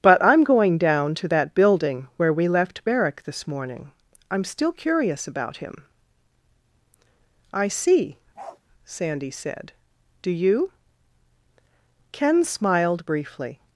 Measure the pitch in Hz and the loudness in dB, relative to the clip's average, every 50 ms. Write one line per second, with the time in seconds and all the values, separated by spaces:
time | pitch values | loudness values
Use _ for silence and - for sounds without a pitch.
0 | - 190 185 - - 208 269 320 302 - 262 226 208 190 170 165 175 160 151 147 | 8 8 6 8 6 6 6 6 6 6 4 4 6 4 2 2 2 2 2 2
1 | 143 147 160 - - 165 170 156 139 - _ - 190 208 202 165 156 147 131 123 | 0 -2 -4 -4 -4 -2 0 0 -2 0 _ 4 4 4 4 2 0 -4 -4 -6
2 | 135 - _ - 170 160 151 160 170 175 175 175 180 175 - - _ 226 240 254 | -12 -16 _ -2 0 0 0 0 0 0 0 0 0 -2 -6 -8 _ -4 -2 0
3 | 202 147 - - _ - 139 - - 160 143 139 131 127 123 120 131 143 _ _ | -2 -2 -4 -8 _ -14 -14 -12 -10 -8 -8 -8 -8 -8 -10 -12 -16 -18 _ _
4 | _ _ _ _ _ _ 190 190 185 - - - 294 330 330 - - 320 330 330 | _ _ _ _ _ _ -4 -4 -4 -6 -4 -2 -2 -2 -2 -4 -4 -2 0 0
5 | 269 190 143 - - - - 139 123 113 - - - 117 - - - _ _ _ | 0 -2 -4 -6 -10 -10 -8 -8 -8 -8 -10 -12 -14 -14 -14 -18 -20 _ _ _
6 | _ _ _ _ _ _ _ _ _ _ _ _ _ _ _ _ _ _ _ _ | _ _ _ _ _ _ _ _ _ _ _ _ _ _ _ _ _ _ _ _
7 | _ _ _ _ _ _ _ _ _ _ - 196 202 202 - - - 349 370 320 | _ _ _ _ _ _ _ _ _ _ -6 -4 -4 -4 -4 -2 2 4 4 4
8 | 185 - - _ _ _ _ - - - - _ _ _ _ _ _ - - - | 2 -4 -10 _ _ _ _ -18 -18 -18 -18 _ _ _ _ _ _ -20 -10 -6
9 | 180 160 151 139 139 135 - - - 147 - - - - _ _ _ _ _ _ | -6 -4 -4 -6 -8 -10 -12 -10 -10 -10 -10 -10 -16 -20 _ _ _ _ _ _
10 | _ _ _ _ - 180 175 165 180 190 202 247 370 381 _ _ _ _ _ _ | _ _ _ _ -6 -6 -4 0 2 2 2 2 -2 -4 _ _ _ _ _ _
11 | _ _ _ _ _ _ _ _ _ _ _ _ _ _ _ _ _ _ _ _ | _ _ _ _ _ _ _ _ _ _ _ _ _ _ _ _ _ _ _ _
12 | _ _ - - 294 285 320 349 339 - - - 208 196 180 175 175 170 175 170 | _ _ -8 -2 0 2 2 2 0 0 -4 -4 -2 0 2 2 2 0 -2 -4
13 | 175 - 156 151 143 - - - 135 120 135 _ _ _ _ | -4 -4 -4 -4 -4 -8 -10 -10 -10 -10 -10 _ _ _ _